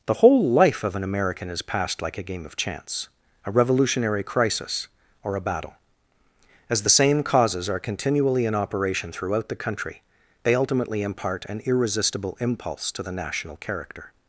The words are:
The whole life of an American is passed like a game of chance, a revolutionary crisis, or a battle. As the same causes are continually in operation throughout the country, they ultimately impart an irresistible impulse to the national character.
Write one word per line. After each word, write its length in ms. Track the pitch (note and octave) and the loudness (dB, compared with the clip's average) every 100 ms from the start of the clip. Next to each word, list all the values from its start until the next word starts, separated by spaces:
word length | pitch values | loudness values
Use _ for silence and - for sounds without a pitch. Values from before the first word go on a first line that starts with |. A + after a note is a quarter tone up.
| - | -2
The 80 | |
whole 360 | A2 A#3 C4+ D#3 | 8 8 8 6
life 320 | B2 F3+ - | 6 4 2
of 120 | G#2 | -4
an 80 | F#2+ | -2
American 440 | F#2+ G2+ F#2+ F2+ F2+ | -2 -2 -2 -4 -8
is 140 | F2 | -8
passed 400 | - G#2 F2+ - | -6 -4 -4 -4
like 160 | E2 - | -6 -6
a 60 | |
game 200 | F#2 F#2 | -8 -10
of 120 | D2+ | -8
chance, 540 | - - D#2 - - - _ _ _ | -6 -6 -8 -10 -10 -12 _ _ _
a 60 | - | 0
revolutionary 720 | G#2+ A#2+ C3 C3 C3 A2+ G#2 | 2 4 4 2 2 0 -2
crisis, 640 | G2 C3 A2+ - - - - _ _ _ | -2 0 0 0 -6 -8 -10 _ _ _
or 140 | G#2 | -6
a 60 | G2 | -4
battle. 340 | F#2 E2+ D2 - _ _ _ _ _ _ _ _ _ | -2 -4 -8 -16 _ _ _ _ _ _ _ _ _
As 100 | A2+ | 0
the 80 | G#2 | 4
same 340 | - C#3 D3 | 4 6 4
causes 460 | C#3+ C3 A2+ F#2 F#2 | 4 4 4 2 -4
are 120 | F#2 | -4
continually 680 | - G2+ C#3 D3 C3+ B2+ A2+ | -4 -2 0 2 2 2 0
in 80 | |
operation 580 | G#2+ G2 G2+ F#2+ F#2 E2+ | 0 -2 0 0 -2 -6
throughout 380 | - F#2 G#2+ - | -6 -2 -2 -2
the 120 | G#2 | -6
country, 400 | - G2+ E2 - _ _ _ _ | -6 -6 -8 -12 _ _ _ _
they 120 | A#2 | 0
ultimately 480 | B2 C3 C3 A#2+ G#2+ | 2 2 0 0 -2
impart 420 | G2+ F#2+ F#2+ F#2 - | -4 -4 -4 -4 -6
an 140 | G#2 B2+ | -6 0
irresistible 720 | B2+ A#2 G#2 G2+ G2+ F#2+ - | 2 2 0 0 -2 -6 -4
impulse 500 | A#2+ A2+ F2 D2 - | -2 -2 -6 -6 -8
to 100 | - | -8
the 100 | F#2 | -8
national 460 | F#2 D#2 - E2 D2 | -6 -6 -6 -8 -10
character. 540 | - F#2 C#2+ - - _ | -8 -8 -8 -16 -18 _